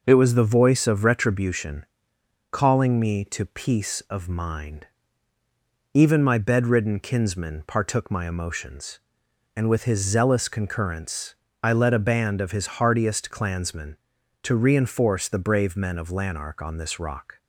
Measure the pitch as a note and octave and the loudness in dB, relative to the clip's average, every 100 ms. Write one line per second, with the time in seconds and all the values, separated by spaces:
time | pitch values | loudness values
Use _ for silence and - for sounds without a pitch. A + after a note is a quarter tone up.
0 | - C3 C3 A#2+ A2 A#2+ B2 C3 - G2+ | 8 6 8 4 4 6 4 4 0 2
1 | A2 B2 A#2 F#2+ F#2+ F2+ D#2 D2 - _ | 2 2 0 0 -4 -4 -8 -10 -14 _
2 | _ _ _ _ _ - C#3 C3 C3 A#2+ | _ _ _ _ _ 0 2 4 4 2
3 | A2+ G2+ G2 - G2 - - A2+ G2 - | 0 -2 -4 -6 -8 -6 -2 -2 -2 -10
4 | - G2+ F2 F2 E2+ D#2 D2+ D2+ - _ | -8 -8 -6 -6 -4 -8 -10 -14 -18 _
5 | _ _ _ _ _ _ _ _ _ C#3+ | _ _ _ _ _ _ _ _ _ 4
6 | D3+ D#3 C#3 A#2 G2+ B2 A#2+ A#2+ G#2+ G2+ | 6 6 4 2 2 2 4 2 2 -4
7 | - B2 A2 F2+ E2 D#2 - A2 G2+ A#2+ | -2 -2 0 -2 -8 -10 -4 -4 -2 -4
8 | - F#2+ E2+ E2+ E2+ - - C2+ - - | -4 -6 -4 -6 -6 -8 -12 -16 -16 -18
9 | _ _ _ _ _ - A2 A2+ - G#2+ | _ _ _ _ _ -4 0 0 0 -2
10 | G2 A2+ B2+ B2 - - G#2 - G2 E2 | 0 2 2 2 0 -6 -6 -2 -4 -4
11 | D#2 - - _ _ _ A2+ A2+ A#2+ A#2+ | -8 -12 -12 _ _ _ 0 2 4 2
12 | G#2 A#2 A2 G2 F#2 G#2 - - A#2 A#2 | 0 0 0 -2 -2 -4 -6 0 2 2
13 | A2 G#2 - - G#2 F#2 F2+ D#2+ D2+ D2 | 0 -2 -10 -6 -4 -4 -6 -8 -14 -16
14 | _ _ _ _ - A#2+ B2 C#3+ B2+ - | _ _ _ _ -2 2 4 4 0 0
15 | A#2 F#2 - G2+ F2+ G#2 G2 G2+ F#2+ F2 | 0 0 -2 -4 0 0 0 -2 -4 -6
16 | E2 F#2 G2 D#2+ D2 - D#2 D#2+ D#2 - | -6 -4 -4 -6 -10 -10 -8 -8 -8 -8
17 | D#2+ C#2 - - | -8 -8 -14 -20